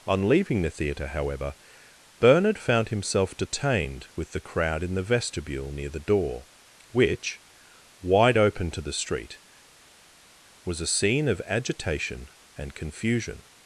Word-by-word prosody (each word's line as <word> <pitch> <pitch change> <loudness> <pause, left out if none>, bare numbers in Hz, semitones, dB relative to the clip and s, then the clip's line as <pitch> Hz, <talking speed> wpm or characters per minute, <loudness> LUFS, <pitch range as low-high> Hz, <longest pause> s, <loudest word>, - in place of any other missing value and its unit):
On 95 -1 +1
leaving 135 - +3
the 80 - -1
theatre, 75 -3 -5
however, 70 -1 -5 0.6
Bernard 205 +4 +7
found 115 -3 +2
himself 95 -2 -1
detained 90 - -2
with - - -7
the - - -6
crowd 80 0 -2
in 90 +1 -4
the 95 - -1
vestibule 75 - -2
near 70 0 -8
the 80 - -9
door, 75 -7 -1 0.4
which, - - +1 0.6
wide 105 +7 +6
open 100 -5 +3
to - - -7
the - - -8
street, - - -4 1.3
was 85 -2 -5
a 80 - -4
scene 135 +9 +3
of - - 0
agitation 65 +1 -3 0.3
and 70 -1 -11
confusion. 110 +9 -4
95 Hz, 135 wpm, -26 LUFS, 75-110 Hz, 1.3 s, Bernard